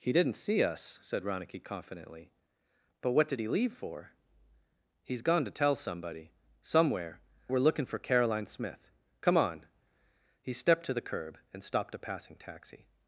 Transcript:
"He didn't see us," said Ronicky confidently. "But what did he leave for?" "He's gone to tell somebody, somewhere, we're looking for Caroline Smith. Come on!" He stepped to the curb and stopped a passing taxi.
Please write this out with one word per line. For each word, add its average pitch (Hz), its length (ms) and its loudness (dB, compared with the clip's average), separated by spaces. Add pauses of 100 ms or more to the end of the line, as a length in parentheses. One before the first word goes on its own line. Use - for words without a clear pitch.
"He 127 100 0
didn't 143 220 2
see 202 300 0
us," 82 400 -4
said 101 200 -4
Ronicky 95 360 -6
confidently. 85 720 -12 (680)
"But 127 100 0
what 147 160 4
did 131 120 -2
he 110 80 -2
leave 196 240 0
for?" 82 420 -10 (920)
"He's 123 180 -4
gone 165 240 4
to 104 60 -6
tell 143 260 2
somebody, 85 560 -8 (300)
somewhere, 107 580 2 (320)
we're 127 80 4
looking 139 260 4
for 113 140 -6
Caroline 113 480 2
Smith. - 420 -10 (320)
Come 180 160 4
on!" 85 300 0 (760)
He 127 100 -6
stepped 165 360 2
to 131 100 -2
the 117 60 0
curb 80 380 -8 (140)
and 98 120 -10
stopped - 320 -2
a - 20 -12
passing - 380 -10
taxi. - 500 -16 (220)